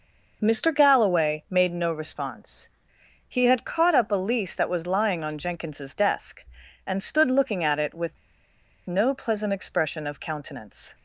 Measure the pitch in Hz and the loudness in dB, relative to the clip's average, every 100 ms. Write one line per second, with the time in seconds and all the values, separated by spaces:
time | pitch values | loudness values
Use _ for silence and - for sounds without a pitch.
0 | _ _ _ _ 208 226 330 285 285 269 | _ _ _ _ 2 2 2 4 6 6
1 | 208 175 151 156 _ 180 180 175 170 156 | 4 4 2 -2 _ 2 2 2 -2 -2
2 | 151 - 135 117 - - - _ _ _ | -6 -4 -6 -6 -12 -12 -12 _ _ _
3 | _ _ _ 247 247 254 - - 349 302 | _ _ _ 0 2 2 0 2 4 4
4 | 214 196 190 240 185 - 175 175 165 190 | 2 -2 0 -2 -2 -2 0 0 0 0
5 | 214 170 156 151 175 175 156 - 139 - | 0 0 -4 -4 -6 -6 -8 -8 -12 0
6 | 202 - - - - - - _ - 190 | 0 0 -8 -16 -20 -20 -20 _ -6 -4
7 | - 302 285 262 269 190 156 147 151 165 | -2 0 2 2 0 0 0 0 -2 -4
8 | 165 _ _ _ _ _ _ _ - 175 | -6 _ _ _ _ _ _ _ -4 0
9 | 240 269 - 214 208 196 - 180 156 160 | 0 0 -4 -2 -2 -4 -2 -2 -2 -4
10 | 147 143 - 151 143 131 107 - - - | -8 -8 -8 -8 -8 -12 -12 -14 -16 -16